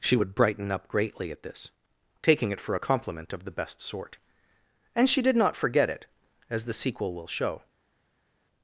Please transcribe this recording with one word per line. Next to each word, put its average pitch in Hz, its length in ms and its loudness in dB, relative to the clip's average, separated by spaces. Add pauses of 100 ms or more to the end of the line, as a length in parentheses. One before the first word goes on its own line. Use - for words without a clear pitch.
She - 160 4
would 98 180 2
brighten 101 380 2
up 95 160 -4
greatly 104 460 -2
at - 100 -14
this, - 280 -12 (520)
taking 127 300 4
it 95 80 -6
for 104 140 -4
a 92 60 0
compliment 87 540 -2
of 92 120 -8
the 98 60 -6
best - 300 -8
sort. - 380 -10 (760)
And 254 140 4
she 254 140 2
did 247 120 4
not 220 220 4
forget 127 320 2
it, 76 160 -8 (460)
as 113 140 -2
the 117 80 -4
sequel 107 400 -2
will 85 140 -10
show. 90 360 -4 (1000)